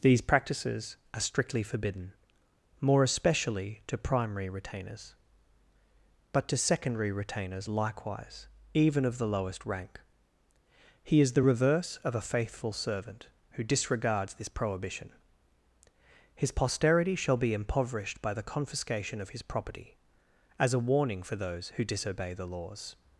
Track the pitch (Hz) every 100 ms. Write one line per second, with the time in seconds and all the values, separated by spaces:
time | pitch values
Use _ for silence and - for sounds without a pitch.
0 | 135 123 - 139 - 143 120 113 - -
1 | _ 107 - - 123 120 101 113 104 92
2 | 90 - _ _ _ _ _ _ 135 139
3 | 131 - 170 156 - 101 101 110 - -
4 | - 127 113 101 95 95 - 98 92 -
5 | - - _ _ _ _ _ _ _ _
6 | _ _ _ 139 - 139 - 165 135 113
7 | 104 101 101 110 95 95 101 107 107 104
8 | 107 104 107 - - - - 156 156 143
9 | 127 120 113 101 92 92 110 95 92 -
10 | _ _ _ _ _ _ _ _ - _
11 | - 151 135 123 135 117 131 160 175 -
12 | 139 117 - 120 110 - 113 104 - 101
13 | 107 104 - _ _ - 113 139 - 120
14 | 117 107 98 - 107 - 113 92 95 -
15 | - - _ _ _ _ _ _ _ _
16 | _ - _ - 139 - 127 - 156 170
17 | 175 185 - 127 123 104 104 143 123 113
18 | 101 - 110 104 - 147 139 139 - 110
19 | 95 110 95 117 - 113 - - - _
20 | _ _ _ _ _ - 127 127 120 143
21 | 135 95 90 101 92 87 - - 113 101
22 | 104 92 90 90 90 90 85 101 - -
23 | _